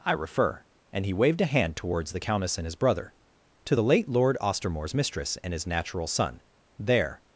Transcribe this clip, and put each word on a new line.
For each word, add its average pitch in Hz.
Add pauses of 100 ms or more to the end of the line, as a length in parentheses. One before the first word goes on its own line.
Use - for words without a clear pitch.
I 185
refer," 80 (260)
and 98
he 98
waved 143
a 190
hand 123
towards 85
the 92
countess 98
and 82
his 80
brother, 120 (520)
"to 147
the 113
late 160
Lord 127
Ostermore's 85
mistress -
and 90
his 80
natural 85
son, - (340)
there." 107 (140)